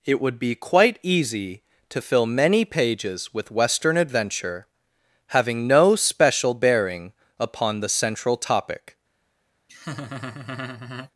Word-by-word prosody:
It 135 -1 0
would 130 -3 -4
be 120 -1 -3
quite 205 - +3
easy 110 - -3 0.3
to - - -6
fill 120 -2 +1
many 155 - +2
pages 115 - -3
with 110 - -8
western 120 +8 +1
adventure 110 - -3 0.6
having 120 -2 0
no 160 +10 +7
special 125 - +2
bearing 100 -7 0 0.3
upon 110 -2 -4
the 105 - -5
central 115 +2 -1
topic. - - -5
120 Hz, 110 wpm, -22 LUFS, 110-145 Hz, 0.6 s, no